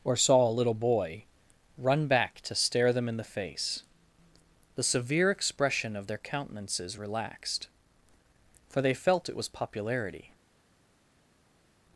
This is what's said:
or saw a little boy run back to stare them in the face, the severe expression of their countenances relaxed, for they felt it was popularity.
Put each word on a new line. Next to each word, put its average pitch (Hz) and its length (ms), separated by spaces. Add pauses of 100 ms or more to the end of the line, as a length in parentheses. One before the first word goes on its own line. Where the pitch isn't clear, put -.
or 127 120
saw 127 340
a 113 80
little 120 160
boy 107 500 (540)
run 139 300
back 123 360
to - 120
stare 123 380
them 120 160
in 113 80
the 110 60
face, - 580 (920)
the 131 80
severe 143 480
expression 127 640
of 101 120
their 107 120
countenances 104 760
relaxed, 104 720 (1000)
for 135 120
they 131 120
felt 180 360
it - 60
was 113 120
popularity. 110 840 (1600)